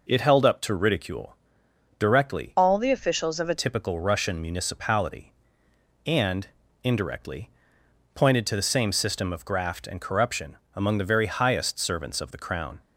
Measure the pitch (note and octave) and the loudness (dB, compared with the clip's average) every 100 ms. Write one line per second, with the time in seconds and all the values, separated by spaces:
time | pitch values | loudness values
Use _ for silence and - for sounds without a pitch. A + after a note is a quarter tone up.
0 | - B2 C3 C#3 B2+ - - F#2+ G#2 F#2+ | 0 2 6 6 6 2 -2 2 2 2
1 | - C2+ G1+ _ _ _ _ _ _ _ | -4 -10 -10 _ _ _ _ _ _ _
2 | G#2+ B2+ C#3+ E2+ - - F#3 G3+ B3+ C4 | 4 4 2 -6 -2 4 4 4 2 0
3 | F3 D#3 D#3+ D#3+ E3+ E3 C3 A2+ G2+ E2+ | 0 -2 -4 -4 -4 -2 -2 -2 -4 -2
4 | F#2 G#2 - E2 E2 F2 - - - G#2+ | 0 0 0 -4 -4 -4 -4 -6 0 0
5 | E2+ - - _ _ _ _ _ _ _ | 0 -8 -18 _ _ _ _ _ _ _
6 | - D#3+ G2+ F#2 - _ _ _ B2+ A#2 | -2 0 2 -2 -6 _ _ _ -2 0
7 | F2 B1 - C#2 - _ _ _ _ _ | -2 -6 -10 -10 -12 _ _ _ _ _
8 | _ - C#3 B2+ G#2+ G#2 - C3+ G#2+ - | _ 2 4 4 0 -2 0 0 0 0
9 | G#2+ - F#2 E2+ - F#2+ F2 F2 - F2+ | -2 -2 -4 -4 -4 -2 -2 -6 -10 -12
10 | - F#2+ A#2 - D2 - _ - G2+ G#2+ | -4 0 0 -2 -10 -16 _ -2 0 0
11 | F#2 A2 G#2+ - B2+ G#2 - - - E2+ | 2 2 2 0 0 0 -2 -4 -4 -4
12 | C2 - C#2+ - - F2 D2 - _ | -6 -8 -10 -12 -6 -6 -6 -12 _